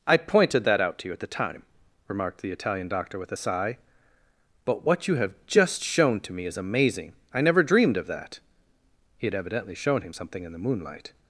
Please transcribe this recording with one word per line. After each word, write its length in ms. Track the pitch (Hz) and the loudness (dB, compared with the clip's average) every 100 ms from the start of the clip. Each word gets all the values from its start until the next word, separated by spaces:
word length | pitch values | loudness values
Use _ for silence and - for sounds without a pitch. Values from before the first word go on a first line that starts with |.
| - | 4
"I 100 | 160 | 2
pointed 460 | - 214 185 131 | 4 4 4 4
that 180 | 110 101 | 4 2
out 160 | 90 - | 2 -2
to 100 | 92 | -10
you 40 | |
at 80 | 85 | -8
the 60 | - | -8
time," 380 | - 101 - _ _ _ _ _ | -6 -6 -6 _ _ _ _ _
remarked 320 | 98 92 - | -4 -4 -6
the 120 | 98 | -8
Italian 360 | 90 110 95 90 | -6 -4 -4 -4
doctor 300 | 95 87 98 | -6 -6 -10
with 160 | 90 | -10
a 100 | 98 | -6
sigh. 360 | 113 92 104 127 _ _ _ _ _ _ _ _ | -4 -2 -4 -6 _ _ _ _ _ _ _ _
"But 200 | - 120 | -4 0
what 240 | 151 175 - | 2 0 2
you 80 | 147 | 0
have 180 | 98 - - | 0 -4 2
just 340 | 208 180 - | 4 4 0
shown 380 | - - 147 107 | -2 4 4 2
to 120 | - | -4
me 140 | 90 90 | -6 -6
is 100 | 82 | -6
amazing. 600 | 95 120 135 95 80 - _ | -2 2 2 2 -12 -20 _
I 80 | 127 | 0
never 220 | 156 170 | 4 4
dreamed 320 | 151 208 208 95 | 6 4 6 2
of 100 | 82 | -4
that!" 320 | 76 - - _ _ _ _ _ _ _ _ | -8 -10 -18 _ _ _ _ _ _ _ _
He 80 | 117 | -4
had 80 | |
evidently 400 | 98 90 117 98 | -4 -4 -6 -6
shown 280 | 85 143 135 | -4 0 0
him 120 | 90 | -4
something 320 | - 82 95 | -12 -10 -10
in 80 | 87 | -10
the 60 | 82 | -6
moonlight. 560 | 113 113 78 76 - _ | -4 -4 -6 -14 -18 _